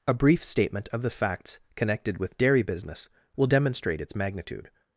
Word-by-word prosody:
A 135 - +4
brief 145 +7 +5
statement 100 +1 -1
of 115 +1 -4
the 120 - -1
facts - - -4 0.2
connected 105 -3 -2
with 95 -1 -6
dairy 130 0 +5
business 110 - -8 0.3
will 135 - +3
demonstrate 135 - +2
its 75 - -9
magnitude. 95 -3 -6
115 Hz, 170 wpm, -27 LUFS, 100-135 Hz, 0.3 s, brief